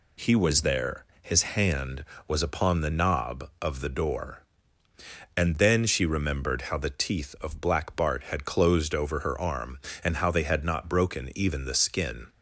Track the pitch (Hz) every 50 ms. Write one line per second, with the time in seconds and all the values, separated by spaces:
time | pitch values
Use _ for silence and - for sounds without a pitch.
0 | _ _ _ - - - 117 110 92 80 73 - - 76 67 64 64 65 65 -
1 | - _ _ _ _ - - - - - - 107 101 92 76 69 67 65 65 69
2 | 73 - - - - - 76 73 82 76 - - 98 92 87 82 78 76 80 80
3 | 87 92 87 67 58 60 62 65 - - _ _ - 78 69 65 69 73 67 73
4 | 80 76 64 - - - - - _ _ _ _ _ _ _ _ _ _ _ -
5 | - - - - - _ _ 87 87 85 80 73 101 107 113 113 117 110 - -
6 | 90 80 80 78 73 73 71 69 65 67 64 64 - - 80 69 67 71 - -
7 | - - 107 80 69 - - - - 78 - - - 87 87 78 78 - - -
8 | 82 76 64 62 - - - 73 - - - - 87 85 87 82 78 76 80 76
9 | 73 71 78 71 - 71 - - 90 85 71 62 60 64 67 67 - - - -
10 | - 87 80 - 92 87 85 85 76 73 80 73 73 85 80 - - 85 87 90
11 | 90 87 - - 64 67 - - 98 90 76 69 67 64 62 - - - - 95
12 | 85 62 58 58 57 - _ _